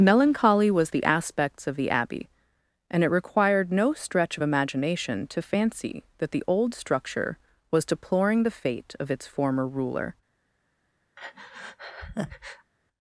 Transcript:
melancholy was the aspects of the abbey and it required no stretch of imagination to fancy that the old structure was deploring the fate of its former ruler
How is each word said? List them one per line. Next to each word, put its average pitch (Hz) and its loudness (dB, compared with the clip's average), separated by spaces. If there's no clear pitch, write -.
melancholy 214 6
was 170 2
the 147 -2
aspects 156 0
of 139 -4
the 139 -2
abbey - -2
and 170 2
it 156 4
required 196 2
no 202 2
stretch - -2
of 151 -2
imagination 139 -2
to - -6
fancy - -4
that 160 -6
the 147 -4
old 226 0
structure - -4
was 160 2
deploring 202 0
the 226 0
fate - -6
of 139 -6
its 131 -4
former 135 -2
ruler 131 -4